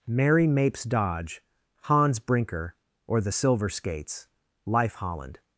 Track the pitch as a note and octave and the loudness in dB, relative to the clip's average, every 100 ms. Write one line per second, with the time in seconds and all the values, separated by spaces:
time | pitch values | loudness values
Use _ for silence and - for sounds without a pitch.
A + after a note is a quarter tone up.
0 | - A#2+ C#3 D#3+ E3 C#3 C3+ - A2 A#2+ | -4 0 4 4 4 4 2 -2 -2 0
1 | G2 E2 E2 - _ _ _ _ - D3 | 0 -2 -8 -12 _ _ _ _ 0 4
2 | D3 A2+ - B2 A2+ E2+ E2+ _ _ _ | 4 0 0 0 0 -6 -8 _ _ _
3 | - A2+ G2+ - C3+ A#2+ G2+ - G2 D#2 | -2 0 0 0 0 2 -2 -4 -6 -8
4 | D2 - - _ _ _ - A#2 A#2 - | -10 -14 -18 _ _ _ -4 -2 -2 -4
5 | F#2 E2 C2+ D2+ _ | -8 -8 -12 -16 _